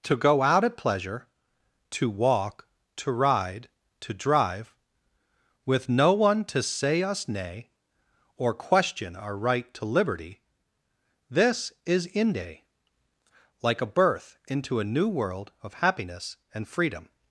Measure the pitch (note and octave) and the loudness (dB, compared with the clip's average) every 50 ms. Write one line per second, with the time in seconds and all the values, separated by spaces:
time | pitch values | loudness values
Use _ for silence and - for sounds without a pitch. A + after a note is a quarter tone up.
0 | - - D3+ A#2+ - C#3+ D3+ C#3 C3 C#3 E3 F#3+ A3 A#3+ A#3 - - B2+ G2+ F#2+ | 0 0 -2 4 4 4 4 4 4 4 4 4 4 2 -2 -2 -2 -2 -2 -2
1 | F#2 F#2 G#2 B2 - _ _ _ _ _ _ _ _ _ _ _ _ _ - - | -4 -8 -10 -10 -12 _ _ _ _ _ _ _ _ _ _ _ _ _ -4 -2
2 | C3+ A#2 G2+ G2 A#2 C3 B2+ G#2 G2 G#2 - - _ _ _ _ _ _ _ - | -2 -2 0 0 2 2 2 2 0 -4 -10 -14 _ _ _ _ _ _ _ -8
3 | - C#3 B2 A#2 C3+ C#3 C3+ G#2 F#2 F#2 F#2 A2 B2 - _ _ _ _ _ _ | -6 -4 -2 2 2 2 2 2 0 -4 -8 -12 -16 -20 _ _ _ _ _ _
4 | - - G#2 F#2 - C#3 D3+ D3+ A#2+ F2+ F2+ G2+ A2+ _ _ _ _ _ _ _ | -10 -10 -10 -4 0 2 4 4 2 0 -2 -8 -12 _ _ _ _ _ _ _
5 | _ _ _ _ _ _ _ _ _ _ _ _ _ C3 C3 B2+ - - B2 B2+ | _ _ _ _ _ _ _ _ _ _ _ _ _ 0 0 0 2 2 4 6
6 | C#3+ E3+ G3 G#3 G#3+ G3+ G#2 A2 G#2 - - C#3 A#2 - - - - C#3 D#3 E3+ | 6 6 6 6 4 4 4 2 -2 -2 -2 -2 -2 -2 -4 -2 0 0 0 0
7 | F#3 G3 G3+ - - - G#2+ G2 F#2 F2 F2 G#2+ A#2+ _ _ _ _ _ _ _ | 0 -2 -4 -6 -6 -6 -6 -6 -6 -8 -10 -14 -16 _ _ _ _ _ _ _
8 | _ _ _ _ _ _ _ - B2+ A#2+ A2 - - - F3+ F#3+ F3+ - - - | _ _ _ _ _ _ _ -2 -2 -2 -2 -2 0 4 4 4 4 2 -4 -8
9 | G#2 F2 F2 G2 G#2 G#2 G2+ G2+ G#2+ B2 B2+ B2 A#2+ _ - - A2+ G#2+ A2+ E3+ | -10 -10 -10 -12 -10 -10 -8 -2 0 0 0 0 -2 _ -12 -8 -6 0 2 2
10 | G#3 D3 F#2+ E2 E2 E2+ G2 _ _ _ _ _ _ _ _ _ _ _ _ _ | 2 0 -2 -6 -8 -14 -16 _ _ _ _ _ _ _ _ _ _ _ _ _
11 | _ _ _ _ _ _ A#2+ D#3 G#3+ B3 A#3 - - - _ _ _ E3 F3 F#3 | _ _ _ _ _ _ 2 4 4 4 2 -2 -8 -12 _ _ _ 0 0 0
12 | E3+ F3+ - G3+ A3+ A3+ E3+ G2+ F2+ F2 D#2 - _ _ _ _ _ _ _ _ | 0 -2 -2 0 2 2 0 -2 -6 -8 -14 -18 _ _ _ _ _ _ _ _
13 | _ _ _ _ _ _ _ _ _ _ _ _ - A#2 A#2 - B2+ A2 - F3+ | _ _ _ _ _ _ _ _ _ _ _ _ -2 -2 0 0 -4 -2 2 4
14 | F#3+ F3 G#2+ - - - - _ _ - C3+ C#3+ C3 - C3 A2+ G#2 G#2 A2+ D3 | 4 4 2 -2 -8 -18 -20 _ _ -6 -6 -4 -2 -2 -2 -2 0 0 0 0
15 | F#3+ A3+ G3 C#3+ A2 F#2 F2+ F#2+ G2+ - _ _ - G#2+ - - - F#3 F#3+ - | 0 0 0 -2 -2 -4 -4 -8 -10 -14 _ _ -16 -16 -6 0 0 0 0 -2
16 | G2+ F2+ F2 F2 - - - _ _ _ _ G#2+ A2 - - - E3+ D3+ F#2 D#2+ | -10 -10 -10 -12 -12 -14 -14 _ _ _ _ -10 -10 -6 -4 -4 -2 -2 -4 -8
17 | D#2+ _ _ _ _ _ | -14 _ _ _ _ _